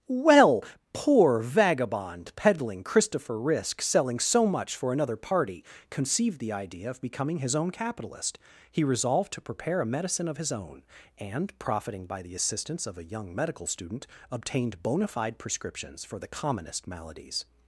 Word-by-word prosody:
Well! 275 +3 +8 0.3
poor, 260 - +6
vagabond, 115 - +1
peddling 125 - +2
Christopher 150 - +1
Risk, 155 +7 -1
selling 125 -4 +2
so 235 - +5
much 195 -4 -1
for 130 -2 -3
another 135 -3 0
party, 110 - -2 0.3
conceived 150 - +1
the 115 -2 -5
idea 100 +1 -8
of 130 0 -9
becoming 135 +6 -4
his 135 -3 -1
own 160 +4 0
capitalist. 230 +5 -5 0.3
He 165 - 0
resolved 135 - +1
to - - -7
prepare 175 +3 -4
a 115 - -1
medicine 175 +5 -1
of 155 - -6
his 160 -3 -2
own; 80 - -9 0.3
and, 135 - -6
profiting 100 -3 -4
by 95 0 -9
the 90 +1 -15
assistance 150 - -2
of 95 -6 -10
a 85 - -13
young 100 -1 -10
medical - - -4
student, - - -6 0.2
obtained 120 - -4
bona 205 +7 0
fide 110 - -5
prescriptions - - -7
for - - -11
the - - -12
commonest - - -5
maladies. 80 -4 -8
130 Hz, 160 wpm, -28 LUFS, 105-175 Hz, 0.3 s, Well